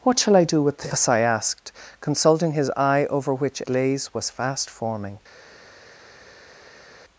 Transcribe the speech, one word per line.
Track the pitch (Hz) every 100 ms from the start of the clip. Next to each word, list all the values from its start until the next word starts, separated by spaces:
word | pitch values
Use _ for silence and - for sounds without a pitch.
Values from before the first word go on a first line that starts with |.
"What | 254 247
shall | -
I | 196
do | 165 160
with | 143 139
this?" | - 147 -
I | 117
asked, | 117 110 - - - - - -
consulting | - 143 160 160 170
his | 151 135
eye | - 139 139 147
over | 143 135
which | 131 139 -
glaze | - 127 131 139 -
was | - -
fast | - 123 135 -
forming. | - 113 110 101 101 - - - - - - - - - - - - - - - - - - -